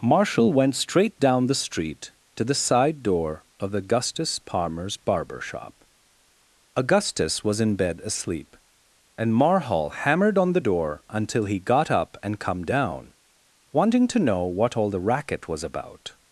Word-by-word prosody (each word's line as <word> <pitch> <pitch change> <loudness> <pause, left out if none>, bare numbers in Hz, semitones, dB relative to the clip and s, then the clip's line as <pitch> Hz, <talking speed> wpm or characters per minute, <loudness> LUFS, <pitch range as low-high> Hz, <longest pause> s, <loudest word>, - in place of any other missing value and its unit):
Marshall 120 - +4
went 135 0 +3
straight 175 - +1
down 125 -2 +4
the 135 - +2
street 85 - -4 0.2
to - - -2
the 140 - 0
side 135 +2 +3
door 85 -6 -1 0.2
of 100 +1 -5
Augustus 120 - -1
Palmer's 85 +5 -5
barber - - -3
shop. - - -12 0.9
Augustus 130 - +1
was 105 +1 0
in 110 -2 +2
bed 90 -4 -2
asleep, - - -5 0.6
and 115 0 0
Marhall 120 - +2
hammered 195 +8 +3
on 180 -1 +3
the 180 - +3
door 80 - 0
until 110 +1 -2
he 100 0 -2
got 90 - +2
up - - 0
and 105 +1 -5
come 90 -2 -4
down, - - -2 0.6
wanting 250 +4 +4
to 245 -1 +1
know 90 - +1
what 110 +7 -1
all 105 -2 +1
the 95 -2 -3
racket - - -2
was - - -5
about. - - -10
115 Hz, 155 wpm, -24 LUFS, 95-140 Hz, 0.9 s, Marshall